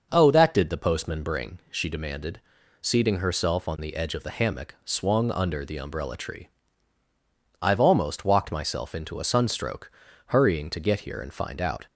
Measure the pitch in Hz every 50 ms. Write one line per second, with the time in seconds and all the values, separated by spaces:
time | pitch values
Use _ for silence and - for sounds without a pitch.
0 | _ _ - 170 160 143 139 160 160 156 - 101 90 78 85 82 - 90 82 80
1 | - - 80 80 78 - 78 69 58 52 - - _ _ - - - 82 78 78
2 | 80 76 71 71 71 80 - - _ _ _ _ _ _ _ _ - - - 120
3 | 117 117 101 87 92 92 87 - - 85 85 90 - - 80 76 76 76 - -
4 | 82 78 - 76 - 80 - - 113 110 76 64 69 - - _ _ - - -
5 | - 95 104 110 117 117 - - 92 90 80 73 69 - 78 71 67 73 - 80
6 | 73 64 60 - - - - - - _ _ _ _ _ _ _ _ _ _ _
7 | _ _ _ _ _ _ _ _ _ _ _ _ - 95 101 98 127 170 190 117
8 | 78 73 - - - 95 101 98 - - 87 76 76 - - 64 62 - - 82
9 | 80 - 85 - - - - 123 123 110 - - 76 60 - - - - _ _
10 | - - - _ _ _ - 131 139 107 85 76 73 82 - 85 78 101 104 95
11 | - - - 53 58 - - - - - - - 90 80 60 - - _ _